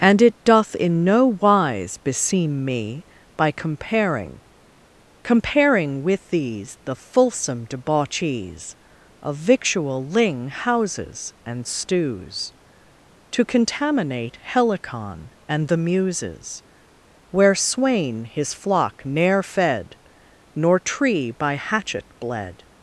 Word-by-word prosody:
And 195 +2 +8
it 235 -2 +7
doth 220 -3 +5
in 170 -1 +1
no 225 +8 +6
wise 185 - +2
beseem 145 0 0
me, 125 - -5 0.3
by 155 -2 +3
comparing 175 +8 -3 0.8
comparing 230 - +3
with 190 +6 -1
these 120 - -4
the 130 - -5
fulsome 150 - 0
debauchees 130 - -4 0.5
of 150 - -6
victual 155 - +1
ling 155 - 0
houses 225 - -3
and 120 +1 -9
stews, 140 - -3 0.8
to 245 - +1
contaminate 220 - -1
Helicon 120 - -2
and 150 0 -1
the 170 - +2
Muses, 170 - -3 0.7
Where 195 +2 +6
swain 190 - 0
his 130 +4 -4
flock 190 -7 -1
ne'er 175 +8 +2
fed, 175 - -1 0.6
Nor 170 +4 +4
tree 195 - 0
by 145 +3 -2
hatchet 215 +8 -3 0.2
bled. 110 -7 -8
165 Hz, 105 wpm, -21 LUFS, 130-205 Hz, 0.8 s, And